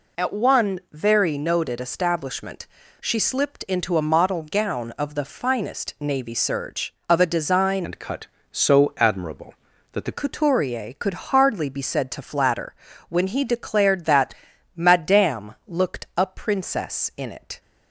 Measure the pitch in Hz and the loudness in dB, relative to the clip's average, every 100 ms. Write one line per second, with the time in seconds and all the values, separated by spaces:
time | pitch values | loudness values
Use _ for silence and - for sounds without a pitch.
0 | _ - 180 208 247 262 208 185 _ 156 | _ -6 -4 0 2 4 2 -2 _ -2
1 | 202 214 185 147 151 170 151 120 127 - | 4 4 2 0 0 0 0 -4 -8 -2
2 | 175 175 175 - 98 - - _ - _ | 0 0 -4 -8 -10 -12 -18 _ -20 _
3 | - 226 - 262 285 _ - 185 175 165 | -4 -2 -2 0 -2 _ -4 -4 0 0
4 | 151 160 185 180 156 202 214 131 117 - | 4 2 2 0 -2 -2 -2 -4 -6 -4
5 | 147 151 135 - 247 262 143 - - - | -4 -4 -6 -4 -2 0 -2 -6 -12 -6
6 | 147 139 117 117 - 113 85 - - _ | -2 -2 -4 -4 -2 -2 -4 -8 -8 _
7 | - 170 175 170 147 185 190 196 170 - | 0 2 4 2 2 2 2 -2 -6 -10
8 | - 87 - _ _ - - 143 143 - | -10 -10 -10 _ _ -4 4 6 6 4
9 | 113 101 87 76 80 - _ _ _ 107 | 2 2 -6 -8 -14 -18 _ _ _ -6
10 | 107 - 277 - 302 247 139 120 107 139 | -6 -4 -6 0 2 2 0 -4 -8 -4
11 | 202 175 - 262 269 202 147 139 - 156 | -4 -4 0 4 4 2 -4 -4 -2 -2
12 | 131 - - 147 135 110 - _ - - | -2 -8 -6 0 0 0 -6 _ -20 -20
13 | _ 175 185 240 240 233 - 214 202 190 | _ -2 0 -2 -2 -4 -2 2 2 2
14 | 160 143 131 - _ _ _ - 175 180 | 4 4 2 -6 _ _ _ 0 4 4
15 | 156 202 180 117 104 - - 175 180 - | 6 4 4 -2 -10 -16 -8 -2 -2 -2
16 | - - 190 - - 202 - 120 92 - | -6 -2 -2 -2 -2 -2 -2 -6 -6 -6
17 | - - 127 87 _ - _ _ _ | -8 -6 -10 -10 _ -18 _ _ _